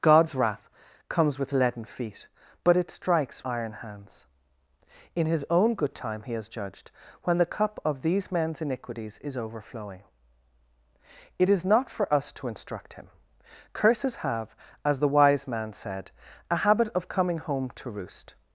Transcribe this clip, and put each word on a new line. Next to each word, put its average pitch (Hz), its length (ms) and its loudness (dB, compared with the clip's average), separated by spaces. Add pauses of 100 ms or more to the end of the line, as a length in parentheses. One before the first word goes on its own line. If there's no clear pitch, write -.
God's 160 320 6
wrath 117 340 -2 (420)
comes 151 280 2
with 139 160 -4
leaden 123 320 2
feet, - 420 -10 (360)
but 170 120 6
it 175 140 0
strikes - 560 -2
iron 117 280 -4
hands. 101 540 -14 (880)
In 160 120 2
His 156 220 0
own 208 260 4
good 147 200 -2
time 107 300 -6
He 123 80 -6
has 113 160 -4
judged - 420 -10 (320)
when 175 160 2
the 170 140 2
cup 208 300 -2
of 139 200 -2
these 185 280 0
men's 160 300 -2
iniquities 117 600 -6
is 135 140 -6
overflowing. 110 680 -10 (1400)
It 180 100 4
is 190 160 2
not 220 240 2
for - 240 -2
us 143 200 0
to - 160 -8
instruct - 460 -8
Him. - 140 -16 (640)
Curses 233 440 2
have, 113 380 -4 (300)
as 143 160 2
the 143 80 4
wise 143 400 6
man 110 240 -4
said, 98 380 -8 (400)
a 170 60 2
habit 214 320 2
of - 200 -4
coming 180 300 0
home 135 380 -4
to - 140 -8
roost. - 440 -10 (200)